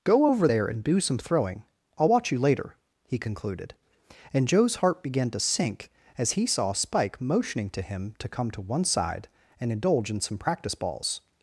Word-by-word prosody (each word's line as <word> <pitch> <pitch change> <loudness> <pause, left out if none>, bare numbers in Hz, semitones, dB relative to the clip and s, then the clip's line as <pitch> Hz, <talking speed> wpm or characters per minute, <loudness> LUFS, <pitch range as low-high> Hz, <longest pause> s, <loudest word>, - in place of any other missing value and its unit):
"Go 280 +5 +6
over 235 - +5
there 110 -9 +4
and 110 -1 -5
do 175 - +3
some 140 -8 +1
throwing, 110 - -1 0.3
I'll 155 - +5
watch 240 -3 +4
you 130 - 0
later," 140 -1 +2 0.3
he - - -3
concluded, 105 -4 -7 0.6
and 130 -2 +2
Joe's 225 - +5
heart 180 -2 +1
began 130 -3 -1
to - - -6
sink - - 0 0.3
as 120 -2 +2
he 210 +4 0
saw 100 - +1
Spike 100 +2 0
motioning 130 - -1
to 95 - -6
him 100 +3 -9
to - - -7
come 125 -2 -4
to 110 - -10
one 120 - -2
side - - 0 0.3
and 120 -1 -2
indulge 110 - +1
in 105 -1 -4
some 105 +2 -2
practice 95 - -3
balls. - - -3
125 Hz, 195 wpm, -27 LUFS, -, 0.6 s, Go